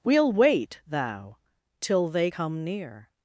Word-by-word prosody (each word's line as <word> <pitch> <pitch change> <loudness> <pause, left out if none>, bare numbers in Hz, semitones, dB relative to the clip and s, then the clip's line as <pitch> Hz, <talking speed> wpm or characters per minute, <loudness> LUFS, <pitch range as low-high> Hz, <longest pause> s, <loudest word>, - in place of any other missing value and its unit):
"We'll 285 +3 +5
wait, 290 - +3
thou, 115 -9 -6 0.4
till 185 -4 +1
they 175 +1 0
come 160 -2 -5
near." 160 - -9
170 Hz, 130 wpm, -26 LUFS, 145-215 Hz, 0.4 s, We'll